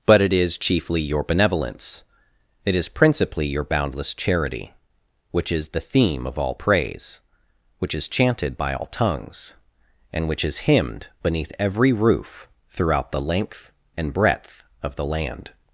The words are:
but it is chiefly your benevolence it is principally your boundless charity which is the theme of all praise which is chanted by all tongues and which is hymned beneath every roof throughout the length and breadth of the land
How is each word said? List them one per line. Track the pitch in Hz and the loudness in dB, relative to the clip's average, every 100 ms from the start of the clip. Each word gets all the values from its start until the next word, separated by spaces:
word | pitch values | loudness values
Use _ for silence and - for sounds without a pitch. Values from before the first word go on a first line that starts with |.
but | - 107 | 8 6
it | 98 | 6
is | 92 90 - | 4 2 0
chiefly | - 87 - 82 | 0 0 0 -2
your | 73 73 | 0 -2
benevolence | 71 85 104 87 62 - - - _ _ _ _ _ _ | 0 2 2 2 -4 -2 -2 -2 _ _ _ _ _ _
it | - | -2
is | 90 82 | 0 -2
principally | - 156 147 98 - 73 | 4 4 4 -2 -2 -2
your | 69 | -2
boundless | 71 73 73 65 71 | -2 -2 -2 -4 -6
charity | - - 87 69 62 50 _ _ _ _ _ _ | -2 0 0 0 -6 -12 _ _ _ _ _ _
which | 87 - | -4 -2
is | 82 80 | -2 -2
the | 82 | -4
theme | - 135 110 67 | 0 2 2 0
of | 64 64 | -6 -4
all | 67 | -4
praise | 62 - 95 62 50 - - _ _ _ _ _ _ | -4 0 2 0 -6 -8 -8 _ _ _ _ _ _
which | 90 | -4
is | 78 - | -2 -2
chanted | - 127 123 69 64 | 2 2 2 -4 -4
by | 69 | -6
all | 67 - | -4 -8
tongues | - 110 69 52 - - - _ _ _ _ _ | 0 0 0 -6 -8 -8 -12 _ _ _ _ _
and | - 80 | -4 -2
which | 78 | -2
is | 78 - - | -2 0 2
hymned | 139 65 53 - _ | 2 2 -8 -16 _
beneath | 85 82 76 - | -2 -2 -6 -4
every | 101 101 131 | -2 2 2
roof | 110 113 80 - - - _ _ | 4 4 2 -2 -18 -20 _ _
throughout | - 82 73 - | -2 0 0 0
the | 73 | -4
length | 71 90 104 - - _ _ - | -2 -2 -2 -10 -20 _ _ -6
and | 78 | -4
breadth | 76 104 - - - _ _ | 2 2 2 -6 -20 _ _
of | 73 - | -8 -4
the | 71 | -4
land | 78 73 - - _ _ | -2 -4 -8 -16 _ _